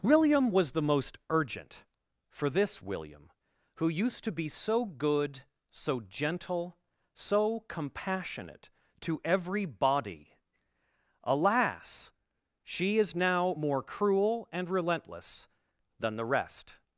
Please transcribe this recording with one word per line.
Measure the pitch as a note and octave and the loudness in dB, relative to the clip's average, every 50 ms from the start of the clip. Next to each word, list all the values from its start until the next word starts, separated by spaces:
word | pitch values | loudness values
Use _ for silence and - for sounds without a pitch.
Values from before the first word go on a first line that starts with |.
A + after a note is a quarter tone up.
| - | 6
William | A3 D4+ D#4+ D#4+ D4 D4 C#4+ C4 A#3 | 6 6 8 8 6 6 4 4 4
was | F3+ F#3+ F3 C3+ | 4 2 2 2
the | - D#3+ | 0 0
most | D3+ D3 D3 C#3+ C3 - - - _ - | 2 4 2 2 2 -2 -10 -16 _ 0
urgent | D#3+ D#3+ D3+ A#2 - G2+ D2 - - - - _ _ _ _ _ _ _ _ | 0 0 0 0 -6 -12 -12 -14 -20 -20 -20 _ _ _ _ _ _ _ _
for | _ _ - D3 C#3+ | _ _ -4 -2 0
this | B2+ F#3 G#3 G3+ - - | 2 2 0 0 -2 -12
William, | G2 G2 G2 E2+ D#2 D2+ D2 D2 D2 D#2 _ _ _ _ _ _ _ _ _ | -8 -6 -6 -6 -6 -10 -14 -20 -20 -20 _ _ _ _ _ _ _ _ _
who | - D#3+ | -2 -2
used | E3+ E3 D#3 G#3+ B3 - - - | -2 0 0 -2 -2 -2 -4 -6
to | A3+ | -6
be | E3 D3 D#3+ D3+ | -4 -4 -6 -6
so | - - - - A3 A#3+ A#3+ | -8 -6 -2 0 0 0 0
good, | G3+ D#3 A#2+ D3 D3 D3 D3 D3 C#3+ C#3 C3 - _ _ _ _ _ | -2 -4 -2 0 2 2 2 0 -2 -6 -14 -20 _ _ _ _ _
so | - - - D3+ C3+ B2 | -18 -6 -2 -2 -2 -2
gentle, | G#2+ F#2 - - D3 D3+ E3+ F3 - - F3+ F3 F3 F3+ - _ _ _ _ _ _ _ _ | -4 -8 -6 -2 -2 0 -2 -2 -4 -4 -4 -4 -4 -6 -10 _ _ _ _ _ _ _ _
so | - - - G3+ G#3 G#3+ G#3+ A3+ - | -12 -2 2 2 4 4 2 0 -4
compassionate | _ - - E3+ D3 C#3 _ - - G3 F#3+ F#3+ F3 - - - F#2+ E2 - - - - _ _ _ _ _ _ | _ -8 -6 -6 -6 -6 _ -6 -4 -4 -4 -4 -4 -8 -10 -10 -10 -12 -14 -18 -20 -20 _ _ _ _ _ _
to | - - D#3+ - - | -4 -4 -4 -2 2
every | D#3+ F3 G3 F3 F3 F#3+ G#3 G3+ | 2 2 2 2 -2 -2 -2 -4
body! | D#3+ A#2 - C#3 C3 C#3 C#3 A#2 G#2 F2 D2+ D2 _ _ _ _ _ _ _ _ _ _ _ _ _ _ _ _ _ _ _ - | -4 -2 0 2 2 2 2 0 -4 -10 -12 -16 _ _ _ _ _ _ _ _ _ _ _ _ _ _ _ _ _ _ _ 0
Alas! | - C3+ C#3+ D#3+ G3 A3 B3 A3+ D3+ F#2 D#2+ - - - - - - _ _ _ _ _ _ _ _ _ _ _ | 0 2 4 4 4 4 4 2 0 -2 -6 -14 -16 -16 -16 -16 -18 _ _ _ _ _ _ _ _ _ _ _
she | - - - F3+ G3 G#3 | -10 -4 -2 0 2 4
is | A3 G#3+ E3+ - | 2 2 2 0
now | F3 F#3 F3+ F3+ F3+ F3+ F#3 F3+ | 0 0 2 2 2 2 0 0
more | D#3 D3+ D3 C#3 C3 | 0 0 0 0 0
cruel | - - - - G#3 G#3 G3 G3 G3+ G#3+ A#3 A#3 - _ | -2 -4 -4 0 2 4 4 4 4 2 0 -2 -6 _
and | - F3 F3+ E3+ | -6 -6 -4 0
relentless | F#3+ F#3 E3 F3 E3+ D#3+ - - E2+ E2+ - - - - - _ _ _ _ _ _ _ _ _ _ _ | -2 0 2 0 -2 -2 -4 -10 -14 -14 -12 -14 -16 -16 -18 _ _ _ _ _ _ _ _ _ _ _
than | A#2 A2 G#2+ | -4 -2 -2
the | A2 A2+ | -2 -2
rest!' | A#2 C#3 B2 F2+ - - - - - - _ _ _ _ | 0 0 0 0 -2 -12 -18 -18 -20 -20 _ _ _ _